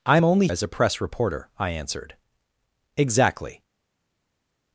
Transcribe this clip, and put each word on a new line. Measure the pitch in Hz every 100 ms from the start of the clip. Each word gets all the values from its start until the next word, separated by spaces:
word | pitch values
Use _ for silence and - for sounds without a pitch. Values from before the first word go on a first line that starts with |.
"I | -
am | 151
only | 165 190 190
as | 90
a | -
Press | - 113 -
reporter," | 98 - 113 73 - -
I | 95
answered. | 82 69 71 - - _ _ _ _ _ _ _ -
"Exactly. | 139 113 110 - 69 - _ _ _ _ _ _ _ _ _ _ _